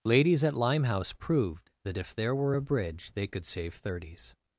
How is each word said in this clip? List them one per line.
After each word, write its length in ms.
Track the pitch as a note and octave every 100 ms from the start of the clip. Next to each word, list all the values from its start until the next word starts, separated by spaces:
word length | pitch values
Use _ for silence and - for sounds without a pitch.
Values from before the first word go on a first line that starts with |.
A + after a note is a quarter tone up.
Ladies 400 | A2+ B2 D#3 D#3+
at 120 | D3+
Limehouse 580 | C#3+ A#2+ D3+ B2+ G2 F#2
proved 600 | - - D#3+ G2 E2 _ _
that 140 | G2+ F2+
if 160 | -
there 220 | - A2 C3+
were 200 | C#3
a 80 | C#3
bridge 520 | C#3 C3+ F2 D#2+ -
they 120 | - G2+
could 180 | -
save 300 | E2+ - E2+
thirties. 600 | - G#2 F2 E2 E2 - _ _